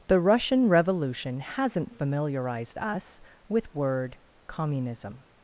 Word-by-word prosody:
The 185 0 +7
Russian 240 +7 +5
revolution 165 - +2
hasn't 240 - -3
familiarized 140 -5 -3
us 210 -4 -4 0.3
with 225 +2 -1
word 130 -3 -2 0.3
Communism. 125 -7 -5
145 Hz, 100 wpm, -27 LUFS, 130-205 Hz, 0.3 s, The